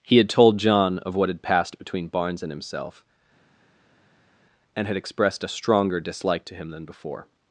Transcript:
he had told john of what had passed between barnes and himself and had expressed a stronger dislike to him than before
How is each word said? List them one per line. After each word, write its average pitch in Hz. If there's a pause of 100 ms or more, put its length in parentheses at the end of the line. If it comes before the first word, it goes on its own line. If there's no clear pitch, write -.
he 123
had 107
told 113
john 98
of 92
what 95
had 87
passed -
between 87
barnes 87
and 82
himself 73 (1700)
and 104
had 101
expressed -
a 92
stronger 98
dislike 87
to 92
him 85
than 80
before - (240)